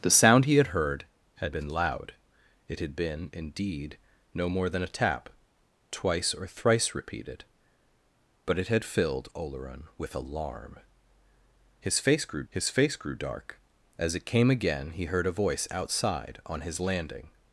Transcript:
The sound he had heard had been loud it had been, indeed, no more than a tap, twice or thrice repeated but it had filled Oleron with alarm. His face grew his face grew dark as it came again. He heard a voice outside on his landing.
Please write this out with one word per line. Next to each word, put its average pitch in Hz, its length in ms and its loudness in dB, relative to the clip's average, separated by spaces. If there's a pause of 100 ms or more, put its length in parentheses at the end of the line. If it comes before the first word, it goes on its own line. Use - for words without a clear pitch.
The 92 80 2
sound 117 360 10
he 147 100 2
had 143 120 6
heard 73 380 -2 (300)
had 80 200 -6
been 76 160 -4
loud 80 460 -2 (540)
it 85 120 -8
had 76 160 -6
been, 82 360 -4
indeed, 78 680 -6 (360)
no 87 160 -2
more 92 180 0
than 90 140 -2
a 90 60 -2
tap, 85 420 0 (600)
twice 87 440 0
or 95 120 -8
thrice - 480 2
repeated - 520 -10 (1000)
but 87 100 2
it 92 120 -2
had 113 160 2
filled 69 500 0
Oleron 67 480 -8 (140)
with - 180 -8
alarm. 69 640 -8 (1000)
His - 180 0
face 143 240 4
grew 71 280 -6
his - 180 -2
face 143 240 2
grew 69 200 -8
dark - 460 -8 (380)
as 85 160 0
it 87 100 -6
came 120 240 4
again. 82 420 0
He 85 140 -4
heard 87 220 0
a 92 40 2
voice 85 400 -2
outside - 760 -4
on 80 160 -6
his 80 180 -6
landing. 90 500 -2 (240)